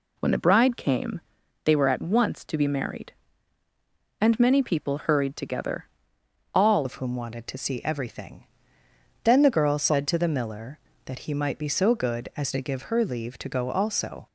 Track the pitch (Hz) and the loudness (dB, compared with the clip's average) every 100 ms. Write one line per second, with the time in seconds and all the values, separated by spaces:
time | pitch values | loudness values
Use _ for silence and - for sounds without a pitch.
0 | _ _ - - 170 208 254 240 - 131 | _ _ -2 2 4 4 4 0 -2 0
1 | - 165 _ _ _ _ - 151 135 127 | -2 -8 _ _ _ _ 2 4 4 0
2 | 165 220 196 156 - 151 143 139 - - | 0 2 0 -2 -6 -2 0 0 -4 -8
3 | - _ _ _ _ _ _ _ _ _ | -12 _ _ _ _ _ _ _ _ _
4 | _ _ 220 226 240 277 254 156 - 143 | _ _ 0 4 4 4 2 -2 -2 -2
5 | - 147 139 - 135 127 - - - _ | 0 2 0 -4 -6 -4 -4 -6 -10 _
6 | _ _ _ _ _ 180 214 190 135 - | _ _ _ _ _ 2 4 4 0 -4
7 | 127 123 117 113 - - - 131 - 147 | -6 -4 -6 -8 -10 -8 -6 -4 -4 -4
8 | 123 - 98 - - _ _ _ _ _ | -6 -8 -14 -18 -20 _ _ _ _ _
9 | _ _ - 262 285 170 151 147 - 143 | _ _ 4 6 6 6 2 2 2 2
10 | 143 165 170 143 113 107 117 151 _ _ | 2 0 0 0 -2 -6 -12 -14 _ _
11 | - 127 - 143 143 - 147 - 202 240 | -10 -8 -4 -2 -2 -2 -4 0 2 2
12 | 123 117 123 - 139 139 135 135 - 233 | 0 -2 -6 -6 -4 -4 -4 -6 -2 -2
13 | 196 123 113 - 131 131 123 180 214 - | 0 -2 -6 -8 -6 -4 -2 -2 -2 -4
14 | 104 67 - | -6 -10 -14